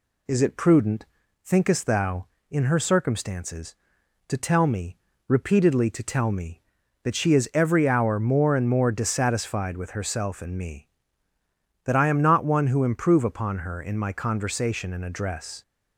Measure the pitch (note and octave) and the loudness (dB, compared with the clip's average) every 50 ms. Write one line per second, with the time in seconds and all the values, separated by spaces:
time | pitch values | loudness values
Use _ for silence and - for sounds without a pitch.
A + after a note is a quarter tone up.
0 | _ _ _ _ _ - C3+ B2 C3+ - - - - F3 E3+ D3 G#2+ G#2+ G#2+ G#2+ | _ _ _ _ _ -4 0 0 0 0 -2 0 4 6 6 6 6 2 -2 -4
1 | - _ _ _ _ _ _ _ _ - F3+ F#3+ F3+ - F3+ - - - A2 G2+ | -6 _ _ _ _ _ _ _ _ 0 2 2 2 2 0 0 0 0 0 0
2 | G2 F#2+ F#2 F2+ F2+ _ _ _ _ _ - D3 C3+ B2+ E3 D#3+ - - F#3 F3+ | 0 -2 -4 -6 -8 _ _ _ _ _ -2 0 0 2 0 0 2 2 2 2
3 | - C#3+ A#2 - - G#2+ F#2+ F2 F2 - E2+ D#2+ D#2+ - _ _ _ _ _ _ | 2 0 -4 -2 -4 -8 -8 -8 -8 -10 -10 -12 -12 -14 _ _ _ _ _ _
4 | _ _ _ _ _ - C#3 B2+ - - E3+ E3+ E3 D3+ A#2 F#2 E2+ F2 - _ | _ _ _ _ _ -6 -6 -6 -2 0 2 2 2 2 0 -2 -4 -8 -12 _
5 | _ _ _ _ _ - C3 C3 - - G3 G3+ F3+ F3 C3+ B2 A#2 A2+ - - | _ _ _ _ _ 0 0 0 2 2 2 4 4 4 4 4 0 0 -2 -6
6 | A2+ - - C3+ A#2 A2+ G#2 F#2 E2+ E2 E2+ _ _ _ _ _ _ _ _ _ | -10 -4 -4 -2 -2 0 -2 -4 -6 -8 -12 _ _ _ _ _ _ _ _ _
7 | _ B2 A2+ - - F3 D3+ C#3 A#2+ - - D3+ E3 D#3+ E3+ E3+ D3+ C3+ B2+ A#2+ | _ -6 -6 -2 2 4 4 4 2 2 0 0 0 2 2 2 4 4 2 2
8 | A#2 A2 G#2+ G#2 A2 A#2+ C3 C#3+ D3 D3+ C#3+ C3+ B2 A#2+ B2 B2+ B2+ A#2+ A2+ A2+ | 2 2 0 0 0 2 2 2 4 2 2 2 2 2 2 2 2 2 0 -2
9 | A2+ - - - B2+ B2 A#2 A2 - - - G#2 F#2+ F#2 F2 F2+ F2+ - - G#2+ | -4 -2 -2 0 0 0 0 -2 -4 -4 -4 -4 -4 -4 -6 -8 -10 -8 -8 -8
10 | G2 - - A#2 G2+ G2 F#2 - E2+ E2+ F#2 F#2 F2+ E2 D#2 C#2+ _ _ _ _ | -6 -4 -4 -4 -4 -4 -6 -8 -10 -8 -6 -6 -6 -8 -10 -14 _ _ _ _
11 | _ _ _ _ _ _ _ _ _ _ _ _ _ _ _ _ _ - B2+ C3+ | _ _ _ _ _ _ _ _ _ _ _ _ _ _ _ _ _ 0 2 2
12 | C#3+ D3+ D3 C#3+ D3 D#3 E3 D#3 - D3 D3+ D3 C#3+ C3+ B2+ C#3 C3 B2 A2+ - | 2 2 2 2 4 4 4 4 2 0 0 0 2 2 2 2 0 0 -2 -2
13 | - F3 F3 D#3 A#2+ G#2+ - - A2+ G2+ G2 F#2 E2 F#2 F2 E2+ D#2+ F#2+ G#2 G#2+ | 2 4 4 4 4 0 -4 -4 -4 -4 -4 -6 -6 -8 -8 -8 -6 -6 -4 -4
14 | G#2 G2+ F#2+ - - A#2 A2 G#2+ G2+ G2 - - B2 A#2 G#2+ - - F#2 F#2 F2+ | -4 -4 -6 -4 -4 -2 -2 -2 -2 -4 -4 -4 -4 -4 -4 -4 -6 -6 -6 -6
15 | F2+ F2 F2 - G2+ F#2+ E2+ D2+ - - - - _ _ _ _ _ _ _ | -8 -8 -6 -6 -6 -6 -6 -8 -10 -14 -16 -18 _ _ _ _ _ _ _